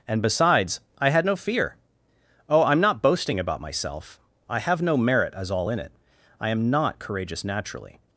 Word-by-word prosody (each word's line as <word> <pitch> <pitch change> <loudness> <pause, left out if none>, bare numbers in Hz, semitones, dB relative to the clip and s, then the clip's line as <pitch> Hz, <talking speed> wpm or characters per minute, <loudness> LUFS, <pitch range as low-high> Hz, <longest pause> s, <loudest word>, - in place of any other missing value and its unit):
And 110 -1 -1
besides, 110 - +3 0.2
I 140 - +4
had 165 +5 +3
no 200 0 +2
fear. 205 +5 -2 0.7
Oh, 155 +1 +6
I'm 145 +2 +4
not 210 +1 +3
boasting 165 - +2
about 90 - -4
myself! - - -7 0.3
I - - -2
have 175 0 0
no 165 -5 +2
merit 125 +2 +2
as 95 +1 -7
all 90 -2 -2
in - - -2
it. - - -11 0.5
I 110 - -2
am 110 +2 0
not 150 +2 +1
courageous 95 -5 -7
naturally. 100 0 -7
125 Hz, 185 wpm, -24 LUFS, 100-165 Hz, 0.7 s, Oh